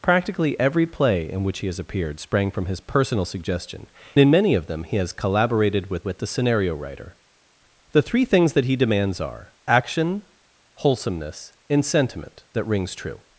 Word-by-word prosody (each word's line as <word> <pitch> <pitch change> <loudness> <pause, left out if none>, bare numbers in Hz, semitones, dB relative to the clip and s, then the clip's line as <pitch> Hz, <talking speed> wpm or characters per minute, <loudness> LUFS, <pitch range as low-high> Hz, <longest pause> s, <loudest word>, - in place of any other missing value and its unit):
Practically 180 -3 +1
every 145 +6 +3
play 115 - 0
in 95 +1 -4
which 95 -1 -3
he 100 - -5
has 90 - -5
appeared 80 -6 -6
sprang 100 +5 -1
from 95 -2 -5
his 95 -1 -5
personal 125 -9 0
suggestion, 90 -1 -7 0.3
in 140 0 +9
many 195 +6 +5
of 80 - -1
them 80 0 -7
he 80 - -4
has 90 -2 -2
collaborated 105 -1 +1
with 90 +2 -6
with 95 -1 -6
the 105 - -5
scenario 110 -8 +1
writer. 70 -3 -12 0.7
The 150 - +6
three 250 - +1
things 175 - +4
that 140 -3 +3
he 130 0 +1
demands 100 -7 +1
are - - -9
Action, 165 +11 +2 0.5
Wholesomeness, 90 - -2 0.2
and 145 0 +3
Sentiment 145 -4 -2
that - - -2
rings 100 -4 -2
true. - - -10
105 Hz, 175 wpm, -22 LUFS, 90-140 Hz, 0.7 s, in